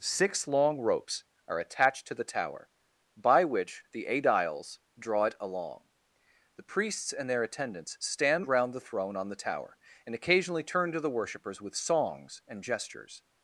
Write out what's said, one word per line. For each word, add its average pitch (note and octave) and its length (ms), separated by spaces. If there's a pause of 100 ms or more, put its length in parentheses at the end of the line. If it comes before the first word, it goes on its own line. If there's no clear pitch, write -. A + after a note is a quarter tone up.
Six - 440
long C#3+ 320
ropes - 460 (220)
are E2+ 120
attached - 480
to - 80
the A#2+ 80
tower, E2 480 (440)
by C3+ 300
which G#2+ 460
the - 160
aediles G2+ 720 (180)
draw A2 280
it A2 180
along. F2+ 460 (680)
The - 80
priests - 480
and C3 180
their A#2+ 140
attendants G#2+ 560
stand D3+ 480
round B2+ 260
the C3 60
throne G2 380
on F#2+ 100
the G2+ 80
tower, D2+ 420 (280)
and A#2 100
occasionally F3 480
turn F3 300
to D#3+ 80
the D3+ 80
worshippers G#2+ 500
with G2+ 160
songs E2+ 720
and G2+ 160
gestures. - 600 (200)